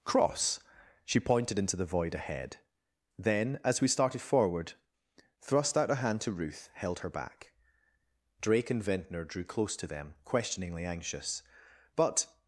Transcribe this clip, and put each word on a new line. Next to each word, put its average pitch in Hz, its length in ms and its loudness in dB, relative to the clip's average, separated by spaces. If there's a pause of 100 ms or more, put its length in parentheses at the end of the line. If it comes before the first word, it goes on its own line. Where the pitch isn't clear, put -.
"Cross!" - 580 2 (440)
She - 140 2
pointed 120 400 2
into 98 160 0
the 92 100 -2
void 85 300 0
ahead; 69 420 -8 (640)
then, 107 440 2
as 123 180 2
we 131 60 4
started 131 340 2
forward, 87 520 2 (640)
thrust 143 380 2
out 139 140 2
a 143 40 4
hand 113 260 0
to 117 100 -2
Ruth, 85 420 -6
held 90 260 -4
her 90 100 -6
back. - 440 -10 (880)
Drake 117 300 2
and 120 100 2
Ventnor 92 420 -2
drew 87 200 -6
close 107 320 -2
to - 100 -8
them, 73 380 -10
questioningly, 87 600 -2
anxious. 85 580 -6 (540)
But - 300 2 (200)